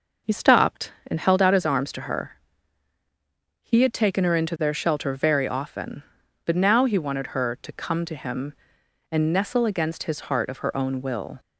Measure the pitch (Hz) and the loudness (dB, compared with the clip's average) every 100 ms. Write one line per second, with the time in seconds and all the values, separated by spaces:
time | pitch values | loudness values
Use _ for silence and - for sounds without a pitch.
0 | _ _ - 208 - 233 - _ - - | _ _ -4 2 6 6 4 _ -16 -14
1 | - 165 - 185 185 190 160 135 139 - | -6 0 2 4 4 4 2 0 -2 -8
2 | 127 - - - _ _ _ _ _ _ | -6 -6 -6 -14 _ _ _ _ _ _
3 | _ _ _ _ _ _ _ 226 254 - | _ _ _ _ _ _ _ 4 4 2
4 | 208 190 180 170 165 160 151 151 175 151 | 0 2 2 2 0 0 -2 0 0 0
5 | 143 135 156 147 123 127 147 - - - | -2 0 2 2 0 -4 -6 -8 -8 -10
6 | - _ _ _ - 170 190 226 262 202 | -14 _ _ _ -2 0 4 4 2 0
7 | 147 139 135 135 123 123 - - - 165 | -2 -4 -4 -2 -2 -4 -12 -12 -4 -4
8 | 170 143 127 123 143 - _ _ _ _ | -4 -6 -6 -6 -6 -12 _ _ _ _
9 | _ 160 156 175 202 247 233 185 160 - | _ 0 2 0 0 0 0 0 -4 -4
10 | - 151 - 131 - 135 - - 131 131 | -6 -6 -2 -2 -2 -4 -4 -2 -2 -2
11 | 135 117 76 - _ | -4 -6 -6 -12 _